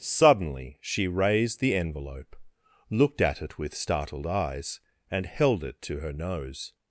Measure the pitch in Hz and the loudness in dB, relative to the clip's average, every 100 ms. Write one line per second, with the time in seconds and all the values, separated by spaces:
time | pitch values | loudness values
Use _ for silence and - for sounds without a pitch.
0 | - - 156 113 82 67 65 - - - | -4 6 8 8 2 -6 -10 -12 -6 -2
1 | 92 90 98 107 117 - 131 95 82 73 | 0 2 4 4 2 0 0 2 0 -4
2 | 69 67 - - - _ _ _ _ 107 | -8 -10 -14 -16 -18 _ _ _ _ 2
3 | 143 - 82 - - - 76 - - 80 | 2 4 2 2 -8 -6 -6 -6 -2 -2
4 | 71 73 78 98 76 67 - - _ _ | -2 -6 -2 -2 -2 -4 -10 -12 _ _
5 | _ 95 92 - 143 101 69 - - 73 | _ -6 -6 2 2 2 -2 -8 -8 -6
6 | 76 73 87 87 67 69 - _ _ | -6 -6 -6 -6 -8 -12 -16 _ _